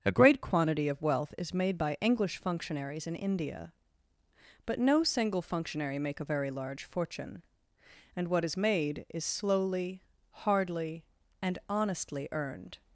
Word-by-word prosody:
A - - +4
great 270 +1 +9
quantity 160 -4 +2
of 140 +1 -3
wealth 150 -1 +1
is 175 -1 -5
made 185 0 +1
by 150 -3 0
English 215 -4 +2
functionaries 155 -4 -4
in 165 0 -4
India; 160 - -3 0.9
but 230 +2 -2
no 280 +6 +6
single 220 - +2
functionary 150 -5 -3
make 145 0 -3
a 150 - -5
very 140 -2 -1
large 135 0 -7
fortune, 175 -2 -6 0.7
and 180 -1 -2
what 175 -1 +2
is 165 +1 -2
made 185 -8 +1
is 165 0 -5
slowly, 190 -1 0 0.3
hardly, 170 -6 0 0.4
and 185 -1 -2
honestly 190 -9 -1
earned. 135 -11 -6
170 Hz, 145 wpm, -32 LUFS, 150-195 Hz, 0.9 s, great